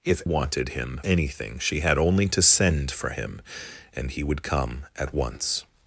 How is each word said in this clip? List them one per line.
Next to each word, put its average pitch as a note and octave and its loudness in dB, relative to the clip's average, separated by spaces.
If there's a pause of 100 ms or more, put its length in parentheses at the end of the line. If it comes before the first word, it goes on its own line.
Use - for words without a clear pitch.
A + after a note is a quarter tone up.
If F2+ 2
wanted C#2 0
him C2 -6
anything C#2 0
she - -2
had D2+ 2
only F#2 4
to - 2
send D#2 4
for - -6
him - -8 (520)
and C2 -4
he C#2+ -4
would D2 -2
come C2 -2 (120)
at C#2+ -4
once. - -2 (200)